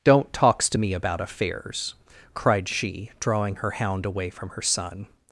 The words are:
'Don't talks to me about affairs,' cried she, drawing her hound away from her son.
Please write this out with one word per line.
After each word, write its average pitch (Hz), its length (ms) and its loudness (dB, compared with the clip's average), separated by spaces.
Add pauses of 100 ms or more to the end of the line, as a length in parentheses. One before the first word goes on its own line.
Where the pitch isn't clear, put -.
'Don't 139 300 6
talks - 360 4
to - 80 0
me 104 180 0
about 87 280 -2
affairs,' - 720 -6 (380)
cried 101 360 2
she, 95 500 -6
drawing 104 360 0
her 107 160 -4
hound 95 340 -2
away 92 240 -2
from - 200 -12
her - 120 -10
son. 92 460 -4 (240)